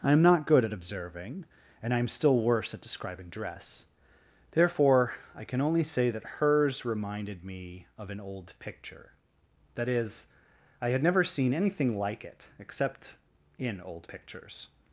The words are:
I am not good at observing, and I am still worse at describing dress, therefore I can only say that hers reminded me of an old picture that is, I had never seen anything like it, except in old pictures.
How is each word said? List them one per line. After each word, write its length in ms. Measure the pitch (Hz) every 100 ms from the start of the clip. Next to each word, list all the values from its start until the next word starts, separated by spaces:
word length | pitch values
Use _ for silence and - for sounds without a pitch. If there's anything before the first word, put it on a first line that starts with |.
I 80 | 143
am 100 | 151
not 260 | 170 175 143
good 180 | 147
at 80 | 113
observing, 720 | 98 87 98 90 85 92 175 - _ _ _
and 100 | 117
I 60 | 123
am 80 | 120
still 300 | - 151 127
worse 340 | 113 117 107
at 80 | 107
describing 480 | - - 98 90 90
dress, 560 | 104 98 85 - - - _ _ _ _ _ _
therefore 640 | 156 170 - 139 131 123 - -
I 80 | -
can 180 | 110 127
only 220 | 147 165
say 260 | 156 - 123
that 140 | 107 - -
hers 460 | 147 151 143 123
reminded 580 | 120 107 104 104 101 92
me 440 | 92 92 90 92 - -
of 120 | 98
an 100 | 101
old 340 | 98 98 87 -
picture 540 | - - - 73 - _ _ _ _ _ _
that 120 | - 120
is, 400 | 123 110 - - _ _ _ _ _
I 80 | 123
had 140 | 127
never 200 | 156 185
seen 300 | 170 - 127
anything 440 | 147 202 - 131 104
like 260 | 101 104
it, 260 | 90 - - -
except 560 | 101 - 135 - - - _ _ _ -
in 220 | 127 95
old 300 | 90 85 -
pictures. 600 | - - - - - - _ _